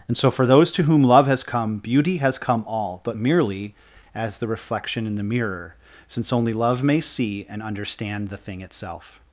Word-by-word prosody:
And 120 - -2
so, 130 -1 +4
for 130 +1 +1
those 145 +7 +7
to 180 - +1
whom 155 -2 +5
love 130 +2 +8
has 135 -1 +1
come, 115 -4 -3
beauty 140 - +1
has 135 -4 0
come 115 -3 -1
all, 100 -5 -5
but 115 -2 -5
merely 110 - 0 0.4
as 110 -2 -6
the 120 - -4
reflection 110 +1 -5
in 105 -1 -4
the 105 - -5
mirror, 100 -6 -4 0.3
since 120 +2 -6
only 115 -2 +1
love 120 +3 0
may 145 +3 +3
see 105 - -1
and 105 +1 -10
understand 105 -1 -6
the 100 - -11
thing 95 -2 -13
itself. 95 - -10
115 Hz, 200 wpm, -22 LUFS, 105-130 Hz, 0.4 s, love